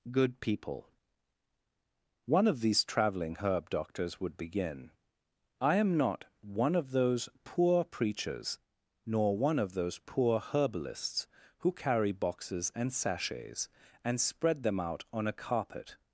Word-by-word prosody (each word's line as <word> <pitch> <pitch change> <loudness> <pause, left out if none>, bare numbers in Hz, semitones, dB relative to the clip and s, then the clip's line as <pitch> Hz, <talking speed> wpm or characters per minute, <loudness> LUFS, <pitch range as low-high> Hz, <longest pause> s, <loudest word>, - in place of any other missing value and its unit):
"Good 130 0 +2
people," 105 -3 -4 1.4
one 180 - +6
of 150 - +2
these 110 -2 +6
traveling 95 -7 0
herb 95 -1 -1
doctors 85 -2 -4
would - - -5
begin, 85 -6 -5 0.7
"I 140 +6 +4
am 200 -3 +4
not 150 - +1 0.2
one 115 - +1
of 165 -7 +1
those 125 -2 +2
poor 175 0 +4
preachers, 110 -9 -3 0.5
nor 105 -3 +2
one 145 +6 +3
of 95 -3 -1
those 90 -2 -2
poor 120 -4 +2
herbalists 130 - -1 0.3
who 180 - +3
carry 120 - +1
boxes 90 -1 -3
and 120 +2 -2
sachets 120 - -2 0.3
and 120 +1 0
spread 155 +3 +2
them 105 -5 +1
out 85 -3 -4
on 110 -1 -2
a 110 - -1
carpet. - - -4
115 Hz, 135 wpm, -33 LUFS, 95-135 Hz, 1.4 s, one